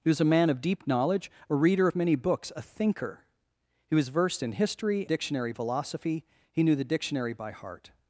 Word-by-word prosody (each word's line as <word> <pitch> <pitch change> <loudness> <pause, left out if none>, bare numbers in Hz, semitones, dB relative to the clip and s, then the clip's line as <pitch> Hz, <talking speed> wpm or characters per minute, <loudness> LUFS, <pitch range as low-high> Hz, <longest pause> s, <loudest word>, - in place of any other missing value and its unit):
He 160 - +2
was 160 0 +3
a - - +5
man 165 +1 +6
of 130 -4 0
deep 180 +1 -2
knowledge, 170 +9 +1 0.2
a 150 - +2
reader 180 +6 +5
of 180 - +2
many 170 -3 +3
books, 175 +6 -2
a - - -8
thinker; 215 -2 -3 0.6
he 155 - +1
was 150 -4 +4
versed 170 +6 0
in 120 -4 -4
history 205 -2 -1
dictionary 145 -8 -2
philosophy, 150 +6 -4 0.3
he 165 - +2
knew 155 -2 +5
the 135 - -3
dictionary 145 -7 -2
by 110 -2 -10
heart. - - -15
160 Hz, 200 wpm, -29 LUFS, 135-175 Hz, 0.6 s, man